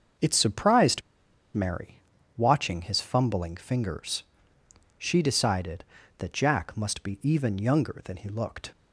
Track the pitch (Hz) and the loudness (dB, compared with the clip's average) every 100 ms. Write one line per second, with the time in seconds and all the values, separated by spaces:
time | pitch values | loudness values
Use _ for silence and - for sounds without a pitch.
0 | _ _ - - 110 - 202 240 160 - | _ _ 0 2 2 2 6 6 6 2
1 | _ _ _ _ _ 110 92 87 - - | _ _ _ _ _ -2 -2 -4 -10 -20
2 | _ _ _ - 117 143 - 85 85 98 | _ _ _ 0 2 4 0 -6 -4 -6
3 | - 127 127 101 85 87 - 127 98 78 | 0 0 2 0 -4 -8 -4 -2 -2 -6
4 | - - - _ _ _ _ - _ _ | -8 -8 -10 _ _ _ _ -20 _ _
5 | - 175 143 - 120 95 87 82 - - | 0 2 2 2 2 0 -4 -10 -14 -20
6 | - - 90 - 139 139 - - 104 - | -20 -10 -8 0 2 2 -2 -6 -4 -4
7 | 101 98 139 156 127 98 113 151 123 - | -8 -4 0 0 0 0 2 2 0 -6
8 | - 92 101 107 110 - - _ _ | -12 -10 -8 -6 -6 -8 -16 _ _